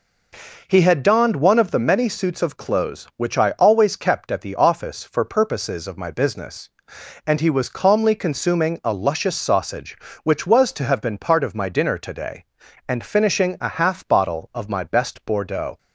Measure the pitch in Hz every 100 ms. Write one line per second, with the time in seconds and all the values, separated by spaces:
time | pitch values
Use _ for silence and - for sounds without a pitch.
0 | _ _ _ - - - _ 185 175 160
1 | 160 226 233 151 160 226 190 127 123 202
2 | 247 - 185 180 165 - - 98 80 73
3 | - - 117 - 104 - 196 220 214 -
4 | - - - 101 98 95 156 165 78 -
5 | - - 110 214 220 110 - 87 87 87
6 | 87 - 135 107 73 - - _ _ -
7 | - - - 151 165 131 123 - 190 214
8 | 220 214 170 139 175 175 160 170 117 101
9 | 110 156 190 - - 98 - 80 69 -
10 | - - 160 151 170 233 262 - 131 131
11 | 120 104 - 160 131 104 95 90 160 92
12 | - 78 69 - _ _ - _ - 123
13 | - 214 214 - 180 180 117 - 170 175
14 | - 107 92 82 - 120 104 98 87 120
15 | 127 - - 104 98 95 73 58 _